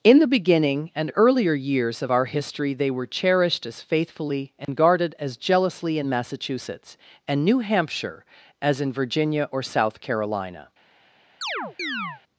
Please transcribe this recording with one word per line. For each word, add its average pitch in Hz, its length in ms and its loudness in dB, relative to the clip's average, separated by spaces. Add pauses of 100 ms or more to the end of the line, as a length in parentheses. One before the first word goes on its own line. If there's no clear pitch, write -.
In 240 140 10
the 320 80 8
beginning 160 680 2
and 156 200 -4
earlier 226 380 4
years 131 480 -2
of 127 100 -2
our 127 180 2
history 143 460 -4
they 135 160 -2
were 127 180 -4
cherished 185 600 0
as - 160 -12
faithfully 147 720 -4
and 139 200 -8
guarded 165 440 4
as 131 200 -8
jealously 185 580 0
in 143 100 -2
Massachusetts 123 920 -6 (280)
and 143 160 0
New 240 180 4
Hampshire 170 600 -2 (380)
as 139 180 2
in 139 140 -2
Virginia 147 580 -2
or 135 120 -4
South 110 360 0
Carolina. 101 720 -6 (1700)